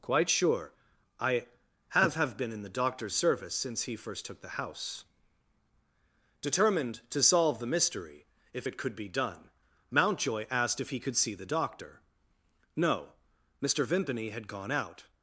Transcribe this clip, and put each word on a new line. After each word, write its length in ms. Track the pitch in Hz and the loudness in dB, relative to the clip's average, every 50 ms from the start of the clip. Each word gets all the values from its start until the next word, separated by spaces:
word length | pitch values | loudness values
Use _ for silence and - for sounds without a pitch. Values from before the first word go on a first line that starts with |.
"Quite 280 | - - 127 147 175 175 | 0 2 2 4 4 4
sure. 440 | - - 180 165 123 92 78 71 - _ _ _ _ _ _ _ _ - | 2 4 4 4 4 2 0 -8 -14 _ _ _ _ _ _ _ _ -2
I 260 | 117 127 127 120 - - - _ _ _ _ _ _ _ | 0 2 2 0 -2 -4 -20 _ _ _ _ _ _ _
have 260 | - 175 190 175 - | 4 4 4 6 4
have 200 | 160 156 131 110 | 2 0 0 0
been 160 | 131 127 113 | -4 -4 -4
in 120 | 113 107 101 | -4 -6 -8
the 100 | 98 98 | -4 0
doctor's 420 | 127 127 127 123 - 117 101 - | 2 0 0 0 -2 -6 -2 0
service 380 | - - 170 139 110 98 90 - | 2 4 4 2 2 -4 -6 -4
since 300 | - - 131 117 - - | -4 -4 -4 -4 -4 -4
he 120 | - 113 | -4 -6
first 300 | 104 - 113 101 - - | -6 -6 -8 -8 -8 -10
took 160 | - 98 - | -10 -12 -12
the 160 | - 90 - | -12 -8 -6
house." 460 | - 135 95 - - - - - - - _ _ _ _ _ _ _ _ _ _ _ _ _ _ _ _ _ _ _ _ _ _ _ _ _ _ _ | -6 -6 -6 -8 -8 -8 -8 -8 -10 -14 _ _ _ _ _ _ _ _ _ _ _ _ _ _ _ _ _ _ _ _ _ _ _ _ _ _ _
Determined 600 | - 143 - - 214 220 202 170 131 120 110 - - _ | -4 -2 2 4 4 4 4 2 0 -2 -4 -8 -12 _
to 100 | - 147 | 0 4
solve 380 | 135 - 185 170 165 156 127 107 | 6 6 6 6 4 4 2 0
the 80 | 120 | -2
mystery, 580 | 120 151 175 - - - 104 87 76 73 73 - _ _ _ _ _ | -2 2 2 2 2 0 -4 -8 -8 -14 -20 -20 _ _ _ _ _
if 160 | - 127 - | -10 -6 -6
it 120 | 127 - | -6 -6
could 180 | - - 131 107 | -4 -6 -6 -4
be 140 | 101 104 98 | -6 -10 -4
done, 420 | 90 135 131 107 87 80 - - _ _ _ _ _ _ _ _ | -2 -2 -2 -2 -4 -12 -20 -20 _ _ _ _ _ _ _ _
Mountjoy 560 | 123 139 165 208 196 - - 135 113 107 110 - | 4 4 4 4 2 0 -2 -2 -2 -2 -4 -2
asked 300 | 131 123 120 113 - - | 0 0 0 0 0 -4
if 120 | 123 - | -4 -4
he 100 | 135 120 | -6 -4
could 160 | - 135 117 | -4 -2 0
see 180 | - - 117 104 | 0 0 0 -2
the 120 | 87 95 | -8 -6
doctor. 540 | 92 151 165 160 - - - 85 73 - - _ _ _ _ _ _ _ _ _ _ _ _ _ _ _ | -2 0 0 0 -2 -4 -12 -16 -16 -16 -20 _ _ _ _ _ _ _ _ _ _ _ _ _ _ _
No: 340 | 147 170 160 120 87 73 - - _ _ _ _ _ _ _ _ _ | 0 2 2 0 0 -4 -14 -20 _ _ _ _ _ _ _ _ _
Mister 240 | 139 139 - - 131 | -2 -2 0 0 0
Vimpany 440 | 110 160 196 175 139 123 117 110 110 | 0 0 0 0 -2 -4 -4 -4 -6
had 180 | 101 117 107 | -8 -8 -10
gone 240 | 98 104 98 95 104 | -10 -10 -10 -6 -2
out. 360 | 143 143 107 85 90 - - _ _ _ | -2 -2 -2 -4 -10 -18 -20 _ _ _